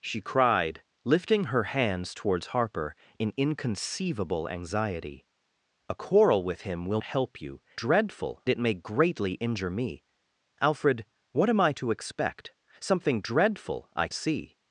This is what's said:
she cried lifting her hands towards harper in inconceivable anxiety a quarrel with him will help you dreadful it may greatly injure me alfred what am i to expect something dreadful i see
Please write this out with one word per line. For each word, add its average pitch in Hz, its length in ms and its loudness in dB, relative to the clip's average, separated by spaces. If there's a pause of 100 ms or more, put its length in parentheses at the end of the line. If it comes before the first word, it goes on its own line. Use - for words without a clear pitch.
she - 180 -6
cried 98 640 2 (220)
lifting 180 420 2
her 117 180 0
hands 95 500 0
towards 92 340 0
harper 98 480 -2 (220)
in 110 200 -2
inconceivable 117 1120 -2
anxiety 87 760 -4 (640)
a - 80 -4
quarrel 175 480 4
with 87 180 -4
him 87 240 -4
will 107 180 0
help - 380 -4
you 69 200 -10 (140)
dreadful 143 760 -2
it 123 100 0
may 117 160 2
greatly 107 600 0
injure 107 360 -2
me 95 340 -6 (560)
alfred 139 440 2 (280)
what 185 180 2
am 214 100 4
i 160 140 4
to 123 160 -2
expect - 640 -4 (260)
something 151 400 0
dreadful 120 760 0
i 82 160 0
see 120 460 -4 (140)